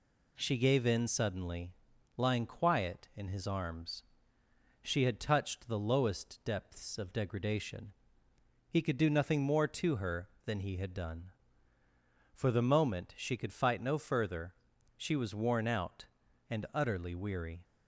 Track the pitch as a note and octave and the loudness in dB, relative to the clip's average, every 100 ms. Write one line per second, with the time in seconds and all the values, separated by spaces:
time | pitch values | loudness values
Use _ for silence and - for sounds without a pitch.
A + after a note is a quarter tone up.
0 | _ _ _ - - B2+ C3 C#3 A#2+ A#2 | _ _ _ -8 -2 2 4 6 4 4
1 | A#2 - G#2+ F#2 F2 E2+ F2+ - _ _ | 2 0 0 0 -4 -4 -8 -12 _ _
2 | _ - B2+ B2 A2+ - E3+ D3+ F2+ - | _ -2 0 2 -2 0 2 2 0 -4
3 | - - G2 G2 G2 G2 F2 E2 E2 - | -14 -10 -6 -4 -2 -2 -2 -6 -10 -12
4 | _ _ _ _ _ _ _ _ - D3 | _ _ _ _ _ _ _ _ -2 2
5 | B2+ G#2 - D3 - - - G#2+ G#2 C3+ | 2 0 2 2 2 -10 -4 -2 2 4
6 | A#2+ F#2 - - - G#2 - - - - | 2 0 -10 -8 -4 -4 -6 -14 -10 -8
7 | F#2 A#2 G2+ F#2+ G#2+ G#2+ - - G#2 - | -6 -4 -4 -2 -2 -2 -4 -10 -14 -18
8 | _ _ _ _ _ _ _ E3+ D#3+ C3+ | _ _ _ _ _ _ _ 0 0 4
9 | D#3+ D3+ C#3+ D3+ C#3 D3+ D3+ - F3 A#2+ | 4 4 4 2 4 4 2 2 0 2
10 | F#2+ E2+ F#2 - - G#2 G2 F#2 F#2+ F#2 | 0 -2 -6 -12 -6 -4 -4 -4 -4 -4
11 | E2 E2 F#2 - _ _ _ _ _ _ | -6 -6 -12 -18 _ _ _ _ _ _
12 | _ _ _ - C3 A#2 B2 D3 D3+ F2+ | _ _ _ -2 2 4 4 4 4 -2
13 | F2+ - - B2 G#2+ - B2+ A#2+ B2 D3+ | -6 -10 -6 -4 -6 0 0 0 -2 -4
14 | - B2+ G2+ E2+ E2+ _ _ _ _ _ | -2 -2 0 -4 -8 _ _ _ _ _
15 | - D3+ A2 G#2 A#2 A#2+ A2+ A2+ E2+ - | -2 -2 -2 -2 0 2 2 0 -4 -8
16 | - _ _ _ _ A2+ - D3+ C#3 F#2+ | -20 _ _ _ _ -6 -4 -2 0 -2
17 | F2 F2 G#2 F#2+ E2 E2+ - _ | -4 -4 -4 -4 -6 -10 -14 _